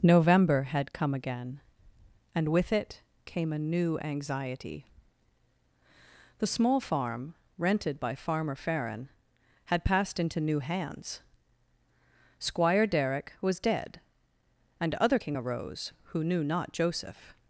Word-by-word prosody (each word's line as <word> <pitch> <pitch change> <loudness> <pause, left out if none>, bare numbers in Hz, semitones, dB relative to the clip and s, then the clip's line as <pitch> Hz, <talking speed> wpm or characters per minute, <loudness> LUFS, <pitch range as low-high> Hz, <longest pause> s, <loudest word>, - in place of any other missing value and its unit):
November 175 -4 +8
had 140 0 -2
come 150 -2 0
again; 125 0 -6 0.7
and 160 -2 +1
with 175 +6 +3
it 210 - -1 0.2
came 165 -3 -3
a 150 - -3
new 165 +1 0
anxiety. 135 - -6 1.5
The 215 - +1
small 240 +6 +4
farm, 135 - -3 0.2
rented 175 -5 +1
by 130 - -3
Farmer 155 0 -2
Farren, 135 -5 -4 0.6
had 175 -1 0
passed 190 0 +2
into 165 -1 -1
new 155 -1 +1
hands. 170 +7 -5 1.2
Squire 180 +6 +4
Derrick 140 -6 0
was 190 -2 +1
dead, 225 +2 -1 0.8
and 165 -3 0
"other 240 +3 +4
king 150 - -2
arose, 125 -2 -5
who 165 -2 -3
knew 170 -1 +1
not 165 +4 -2
Joseph." 170 -1 -3
160 Hz, 120 wpm, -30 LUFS, 140-175 Hz, 1.5 s, November